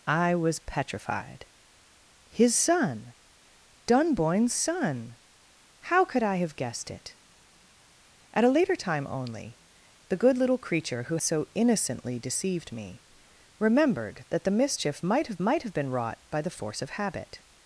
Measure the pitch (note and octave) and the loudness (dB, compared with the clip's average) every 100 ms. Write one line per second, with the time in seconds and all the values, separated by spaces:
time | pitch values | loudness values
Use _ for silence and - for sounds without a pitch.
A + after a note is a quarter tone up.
0 | - D#3 F3 F3 E3 D#3+ - - C3+ G2+ | 0 2 2 4 2 0 -4 -4 -4 -6
1 | - G2+ A2+ - - - - - _ - | -4 -6 -6 -16 -20 -20 -20 -20 _ -20
2 | - _ - - A#3+ - - F4 G3+ A2 | -20 _ -12 2 4 4 2 2 2 -2
3 | A#2+ - - _ - - - - - F#3 | -10 -20 -20 _ -20 -20 -20 -12 2 4
4 | E4+ A#3+ D#3+ F#3+ A#3+ - - F4 A3+ B2+ | 4 2 2 2 2 0 -2 -2 -2 -4
5 | A#2 A#2 - - - - - - - F4+ | -8 -16 -20 -20 -20 -20 -20 -20 0 2
6 | F#4 B3+ G#3+ F#3 F3 - B2 - - - | 4 2 0 0 -2 -2 -6 -6 -12 -12
7 | - - - - - - - - - - | -14 -20 -20 -20 -20 -20 -20 -20 -20 -20
8 | - - - G#3 A#3+ C#4 F#4 F4+ - D3+ | -20 -20 -6 2 4 4 2 0 -2 -4
9 | C#3 C3+ B2 A2 G#2+ - - - - - | -4 -6 -8 -10 -14 -18 -20 -20 -20 -20
10 | - F#3 B3 B3+ B3+ B3+ - E3 - A#2+ | -4 4 4 6 2 0 0 -2 -2 -6
11 | B2 D#3+ - D#3 - - A#3+ A3 - A#2+ | -4 -4 -2 -2 -2 2 2 4 0 -4
12 | B2 B2 C3 - F#3+ F3 - A#2+ G2 G2+ | -6 -6 -6 -4 -2 -4 -6 -12 -12 -16
13 | - - - - - - A3 A#3+ D4+ D3 | -20 -20 -20 -20 -20 -2 2 4 4 2
14 | G#2+ - - E3 G3 G#3 C#4 - D3+ - | -4 -10 -4 -2 0 2 0 0 -4 -2
15 | E3+ B3 D#4+ F#3 F#3+ D#4+ A3+ D#3+ C#3 B2+ | 0 0 -2 -2 0 0 -2 -4 -2 -2
16 | A#2 - - D3+ E3 - G#2+ - C#3 - | -4 -8 -6 -4 -4 -6 -8 -6 -8 -6
17 | G3+ A2+ - - - - | -6 -6 -12 -18 -20 -20